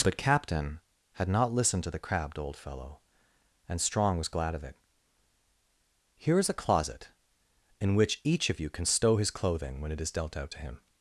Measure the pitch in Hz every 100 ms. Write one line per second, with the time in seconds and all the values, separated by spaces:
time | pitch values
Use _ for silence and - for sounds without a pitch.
0 | 98 - - 143 - 80 73 73 _ _
1 | _ - 92 101 123 120 120 92 85 80
2 | - 92 73 78 71 69 71 67 65 73
3 | _ _ _ _ _ _ - 85 - 110
4 | 104 87 78 85 80 82 71 - _ _
5 | _ _ _ _ _ _ _ _ _ _
6 | _ _ - 175 196 - - 90 76 57
7 | - _ _ _ _ _ _ _ 98 101
8 | 107 - 147 170 - - 76 - 85 -
9 | 113 110 104 - 92 82 69 65 76 78
10 | 78 - 78 76 69 - 76 60 _ _